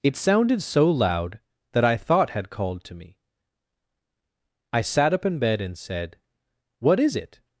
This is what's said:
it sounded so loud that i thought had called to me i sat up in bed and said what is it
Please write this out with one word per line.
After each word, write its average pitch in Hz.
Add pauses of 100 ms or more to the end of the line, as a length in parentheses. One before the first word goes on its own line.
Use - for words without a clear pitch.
it 139
sounded 220
so 151
loud 90 (340)
that 120
i 117
thought 165
had 104
called 92
to -
me 85 (1500)
i 117
sat 147
up 185
in 185
bed 110
and 92
said 87 (640)
what 170
is 269
it - (180)